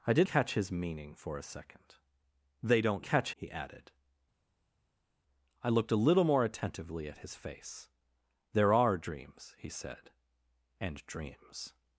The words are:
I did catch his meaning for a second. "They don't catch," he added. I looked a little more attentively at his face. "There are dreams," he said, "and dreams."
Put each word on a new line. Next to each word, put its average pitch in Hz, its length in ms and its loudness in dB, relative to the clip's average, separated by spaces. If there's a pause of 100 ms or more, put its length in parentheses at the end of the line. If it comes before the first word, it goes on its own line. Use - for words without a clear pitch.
I 117 60 4
did 170 140 4
catch 147 300 0
his 95 180 0
meaning 80 440 -6
for 73 220 -8
a 73 60 -10
second. - 520 -18 (680)
"They 113 160 6
don't 107 260 0
catch," - 320 0
he - 160 -12
added. - 420 -12 (1700)
I 123 60 -2
looked 113 240 2
a 110 160 4
little 180 160 6
more 139 220 4
attentively 82 640 -6
at 71 80 -14
his - 180 -14
face. - 540 -14 (640)
"There 104 180 4
are 117 240 4
dreams," - 640 -12
he - 100 -14
said, - 440 -14 (680)
"and 82 260 -8
dreams." - 680 -12 (240)